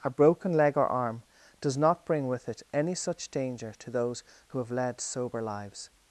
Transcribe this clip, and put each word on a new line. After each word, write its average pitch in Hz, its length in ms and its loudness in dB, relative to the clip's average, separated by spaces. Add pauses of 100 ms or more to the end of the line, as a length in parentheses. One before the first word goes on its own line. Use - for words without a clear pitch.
A 135 60 0
broken 165 440 4
leg 147 240 4
or 139 100 4
arm 117 340 -2 (400)
does 135 160 0
not 160 280 2
bring 147 220 0
with 127 220 -4
it - 140 -10 (100)
any 156 220 0
such - 340 -6
danger 123 480 -6
to - 140 -14
those 120 320 -2 (240)
who - 100 -8
have 120 140 -4
led 123 280 -2
sober 120 440 -4
lives. 104 480 -8 (180)